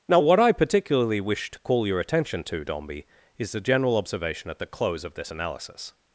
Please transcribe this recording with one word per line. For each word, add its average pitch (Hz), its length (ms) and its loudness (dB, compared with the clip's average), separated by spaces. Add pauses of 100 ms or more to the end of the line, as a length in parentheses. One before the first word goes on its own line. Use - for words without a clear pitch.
Now 175 120 6
what 170 200 6
I 233 120 6
particularly 135 680 2
wish 101 300 -2
to - 80 -16
call 120 280 0
your 95 120 0
attention 92 440 -2
to, 78 200 -6
Dombey, 73 440 -8 (320)
is 110 140 -6
the 107 80 -6
general 127 380 2
observation 85 520 -4
at 78 80 -10
the 87 80 -6
close 85 380 -4
of 82 120 -12
this 80 160 -10
analysis." - 640 -10 (200)